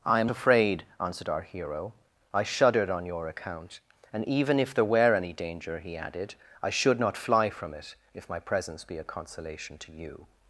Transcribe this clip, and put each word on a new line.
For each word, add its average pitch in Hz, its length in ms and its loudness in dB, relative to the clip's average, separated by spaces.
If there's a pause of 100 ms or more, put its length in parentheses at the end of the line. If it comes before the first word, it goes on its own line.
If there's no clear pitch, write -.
"I 113 140 4
am 113 120 2
afraid," 110 560 4 (140)
answered 90 280 -6
our 82 140 -2
hero: 82 520 -8 (400)
"I 101 100 2
shuddered 113 460 4
on 87 160 -2
your 85 220 -6
account. 85 520 -10 (340)
And 107 140 -2
even 139 320 2
if 135 160 0
there 113 100 6
were 113 300 6
any 90 180 -2
danger," 82 460 -8
he 85 180 -10
added, 87 380 -10 (260)
"I 98 80 -2
should 120 300 4
not 110 180 0
fly 110 320 4
from 82 240 -10
it, 76 220 -14 (180)
if - 160 -14
my 87 100 -6
presence 87 440 -4
be 85 140 -10
a 80 60 -10
consolation 78 760 -12
to - 120 -16
you." 78 360 -14 (220)